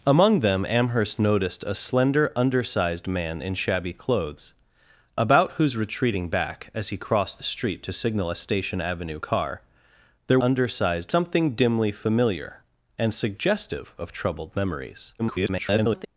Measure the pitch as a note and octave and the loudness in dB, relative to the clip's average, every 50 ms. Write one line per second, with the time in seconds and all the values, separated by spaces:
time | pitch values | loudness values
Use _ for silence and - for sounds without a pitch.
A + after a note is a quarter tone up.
0 | _ C#3 C#3 D3+ F#3 A3 A3 E3+ A2+ G2+ F#2+ F#2+ F#2+ - A2+ A#2+ B2 B2 A#2+ A#2+ | _ 4 6 6 6 6 6 4 4 2 2 2 0 2 2 2 2 2 2 0
1 | G#2 - - - G#2+ G#2 G#2 G2+ F#2 F2+ - - - - G2 - - - B2+ B2+ | 0 0 0 2 2 4 4 2 2 0 -4 -6 -6 -6 -6 -6 -4 0 2 4
2 | B2+ C3+ C#3 D3+ D3+ - - B2 B2 C3+ B2+ B2+ A#2 - - G#2+ F2+ F2 F2 E2+ | 4 4 4 2 0 0 0 0 0 2 2 0 -2 0 -2 0 0 0 -2 -4
3 | - G2 F#2 F2+ E2+ D#2+ E2 E2 C2 F#2 F#2+ - - - F#2+ F#2 F2 F2+ E2+ - | -4 -4 -2 -2 -2 -4 -4 -4 -4 -4 -4 -2 -2 -2 -2 -2 -2 -6 -8 -6
4 | - - B2 G#2 E2 D2+ D2 - - - _ _ _ _ _ _ _ _ _ _ | -2 0 0 0 0 -4 -8 -12 -18 -20 _ _ _ _ _ _ _ _ _ _
5 | _ _ _ - A#2 A2 C3+ D#3 F3+ - - - D#3+ C#3+ B2 A2 G#2+ G#2 - - | _ _ _ -2 2 6 6 4 4 2 0 0 0 0 2 -2 -4 -4 -2 0
6 | C3 A#2+ G2+ F#2 F2 E2 F#2 F#2 D#2+ D2+ E2 - - - - A2 G#2 - G#2 F#2+ | 0 0 0 0 -2 -2 -2 -2 -2 -2 -6 -12 -16 -10 -8 -6 -4 -4 -6 -8
7 | - - A2+ G#2 F#2+ - - - - - - - - A2 F2+ - - - F#2+ - | -2 0 2 2 2 -2 -6 -8 -8 -8 -6 -2 -2 -4 -4 -4 -6 -6 -4 -2
8 | - A#2 A2 G#2 F2+ E2+ F2 - - - G#2+ G2 F#2 - - F#2 E2 F2 F2+ E2+ | -2 -2 0 0 -2 -2 -4 -6 -4 -2 -2 -2 -2 -2 -4 -4 -2 -4 -4 -4
9 | F2 D#2+ D2+ D#2 - - A#2 G2 D#2+ C#2 C#2 - _ _ _ _ _ _ _ _ | -6 -8 -8 -8 -4 -2 -2 -2 -2 -4 -6 -10 _ _ _ _ _ _ _ _
10 | _ _ _ _ _ - C3 C3 B2+ B2 C3+ B2+ B2+ A2+ - - G#2 F2+ F2 E2+ | _ _ _ _ _ 2 4 4 4 4 2 2 0 -2 0 0 0 0 0 -2
11 | E2+ - - E3+ F3 E3+ - E3+ E3 D3+ A#2 A2 B2+ A#2 A#2 A2+ A2 G#2 G2+ - | -2 0 0 0 0 0 0 0 0 0 2 2 2 4 4 2 0 0 -2 -2
12 | - A2+ A2 A#2 B2 A2+ F#2+ D2+ - - - - _ _ _ _ _ _ _ - | -2 0 2 2 2 2 0 -2 -8 -12 -16 -20 _ _ _ _ _ _ _ -2
13 | A2+ A2+ G#2 - - A2 G2+ - - F3+ G#3+ G3+ - - - C#2 - - _ - | -2 -2 0 0 -2 -4 -4 -2 0 0 0 0 -2 -6 -8 -8 -8 -14 _ -12
14 | E2 - - - - G2 E2 D#2 D#2+ - _ G2 G2 F#2+ E2 C#2 C2 G#1+ - - | -12 -10 -10 -4 -4 -4 -4 -4 -10 -6 _ -2 -2 -2 -2 -4 -6 -10 -14 -16
15 | - - _ - A2+ A2+ - - - G2 G2 F#2 - - G2+ A2 G#2+ A#2 G#2 - | -18 -20 _ -4 -4 -4 -2 -2 -2 -2 -2 -4 -2 0 0 2 2 0 0 -2
16 | - _ _ | -6 _ _